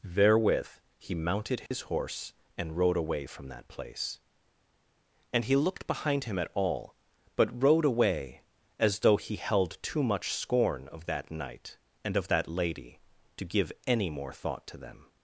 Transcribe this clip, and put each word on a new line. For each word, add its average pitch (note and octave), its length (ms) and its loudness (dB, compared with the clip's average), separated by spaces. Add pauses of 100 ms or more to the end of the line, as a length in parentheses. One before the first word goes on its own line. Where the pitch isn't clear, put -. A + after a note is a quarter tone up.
Therewith G2 760 2 (180)
he - 160 -8
mounted F#2 460 -2
his - 220 -8
horse - 500 -6 (240)
and D#2+ 200 -6
rode F2+ 200 4
away D#2 300 -2
from C#2 220 -12
that B1 200 -14
place - 520 -10 (1120)
And A#2 120 0
he B2+ 120 2
looked - 300 0
behind C#3+ 380 -2
him G2+ 140 -4
at F2 160 -2
all, E2+ 400 -2 (420)
but B2 260 2
rode D3+ 220 6
away G2 580 2 (360)
as G#2+ 220 2
though G#2+ 160 8
he G#2 200 -4
held F#2+ 460 0
too - 200 -2
much G#2+ 300 0
scorn E2+ 560 0
of E2+ 180 -12
that D2+ 240 -4
knight C2+ 460 -8 (280)
and G2+ 120 -2
of F#2+ 120 0
that E2 200 2
lady E2+ 520 -4 (360)
to - 80 -6
give F2 280 2 (140)
any A2+ 240 0
more C#2 220 -6
thought - 360 -6
to C#2+ 100 -14
them. A#1+ 320 -16 (140)